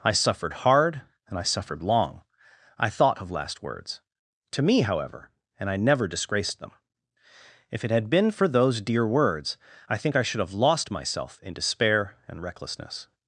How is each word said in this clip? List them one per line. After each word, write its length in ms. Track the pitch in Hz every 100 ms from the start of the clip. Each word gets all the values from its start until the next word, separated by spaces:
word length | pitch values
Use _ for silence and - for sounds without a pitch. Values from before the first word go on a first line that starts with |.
I 80 | 113
suffered 420 | 104 120 101 85
hard, 480 | - 127 135 165 151 - _ _
and 100 | 92
I 60 |
suffered 400 | 90 - - 78
long, 380 | 87 117 78 - _ _ _ _ _ -
I 120 | 113
thought 320 | - 143 -
of 100 | 92
last 300 | 85 71 -
words 400 | 71 50 - - _ _ _ _ _
to 100 | -
me, 200 | 151 254
however, 480 | 110 85 65 62 - _ _ _
and 100 | 98
I 80 | 98
never 300 | 117 143 101
disgraced 520 | 87 - 104 98 -
them. 120 | - _ _ _ _ _ _ - - _ _
If 140 | 120
it 60 | 117
had 180 | 117 110
been 220 | 170 220
for 160 | 214 196
those 340 | 123 131 113
dear 260 | 104 117 110
words, 500 | 131 131 78 67 - _ - -
I 100 | 107
think 180 | 151
I 80 | 139
should 160 | 120 117
have 140 | 90
lost 360 | 98 135 160 -
myself 500 | 90 67 - 65 -
in 100 | 98
despair 640 | 82 - - 110 107 101 - -
and 140 | 90
recklessness. 680 | 87 - - - - - - _